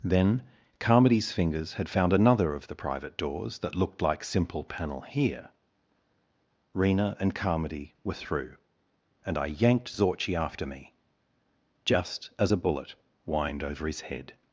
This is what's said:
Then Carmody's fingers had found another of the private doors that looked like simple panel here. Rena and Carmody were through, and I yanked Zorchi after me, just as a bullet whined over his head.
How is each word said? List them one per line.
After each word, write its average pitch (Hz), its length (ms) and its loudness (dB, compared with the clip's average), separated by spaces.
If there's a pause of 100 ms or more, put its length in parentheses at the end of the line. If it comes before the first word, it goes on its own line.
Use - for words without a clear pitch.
Then 95 400 4 (360)
Carmody's 117 520 4
fingers 80 420 -2
had 87 140 -4
found 90 240 2
another 101 420 4
of 71 140 -10
the - 80 -12
private 71 420 -8
doors 73 420 -8
that 82 160 -6
looked 90 260 0
like 78 220 0
simple 85 400 -2
panel 71 380 -8
here. - 480 -4 (1200)
Rena 98 460 2
and 98 160 0
Carmody 78 580 -2 (100)
were 87 100 -4
through, 67 420 -6 (680)
and 87 120 -2
I 73 100 -2
yanked 117 420 2
Zorchi 95 460 0
after 80 300 -4
me, 69 280 -14 (920)
just - 540 -2
as 101 140 4
a 104 60 4
bullet 82 380 -2 (300)
whined 73 380 -2
over 73 240 -6
his 78 140 -6
head. 64 320 -12 (200)